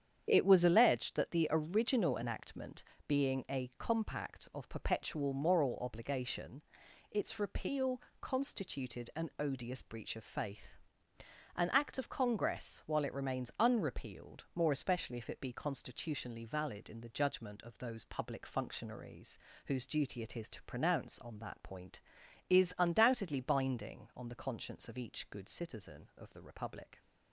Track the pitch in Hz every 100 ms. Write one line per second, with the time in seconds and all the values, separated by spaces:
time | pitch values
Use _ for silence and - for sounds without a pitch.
0 | _ _ - 180 190 185 175 185 233 123
1 | - - - 170 165 160 151 196 233 254
2 | 170 120 120 110 - - - - - -
3 | - 143 135 131 - 135 127 _ - 226
4 | 214 117 92 - - - - - - 185
5 | - 156 143 135 156 180 139 113 123 113
6 | 117 135 123 - 76 127 _ - - -
7 | _ 208 - - 208 - - 277 262 254
8 | - _ - 262 277 - - - 127 123
9 | 120 - 165 - 147 131 120 123 - 113
10 | - 110 - - 113 104 - - - _
11 | _ _ - - - - 180 - - -
12 | - - 247 226 120 87 - - - 151
13 | 143 139 135 127 123 - 240 240 156 -
14 | 110 85 - - - - 165 139 - 180
15 | - 123 - - 127 - 147 139 - -
16 | - 143 123 113 117 151 151 104 - 117
17 | 117 - 143 - 107 104 120 - 123 113
18 | - - 127 117 - 139 127 - 110 107
19 | 101 92 107 - - - - 135 - 151
20 | 143 117 110 120 107 - - 120 160 156
21 | - - 120 107 107 - - 95 90 -
22 | _ - - - _ 185 185 - 175 170
23 | 226 262 180 139 123 139 135 120 104 -
24 | 104 - 120 120 - 117 - 98 - 117
25 | 120 - - 107 - - 170 113 - 76
26 | 101 - 101 90 87 - 120 - - -
27 | _ _ _